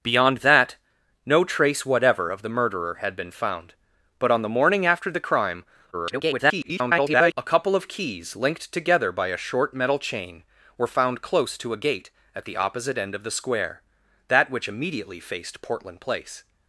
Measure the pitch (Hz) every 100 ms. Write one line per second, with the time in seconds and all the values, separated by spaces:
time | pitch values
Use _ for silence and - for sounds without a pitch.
0 | 117 120 131 127 135 147 127 - _ _
1 | _ _ - 156 180 - 147 143 135 123
2 | 127 107 85 98 113 117 120 95 85 85
3 | 101 92 90 - 110 87 82 _ _ _
4 | _ _ 123 117 107 117 151 202 180 175
5 | 190 160 - 139 98 87 - _ _ 87
6 | 85 131 156 131 135 185 - 180 123 135
7 | 143 139 170 135 - 165 196 190 - -
8 | 165 90 82 98 131 160 - 175 160 175
9 | 101 92 92 87 - 127 151 131 127 139
10 | - 117 90 82 _ _ _ - 120 -
11 | 127 123 - 180 135 - 120 107 143 104
12 | - _ _ - - 92 98 123 123 123
13 | 98 101 104 - 135 117 87 - _ _
14 | _ _ _ 127 147 123 - 104 170 139
15 | 98 87 - 92 85 - - 120 92 87
16 | - 98 - - _ _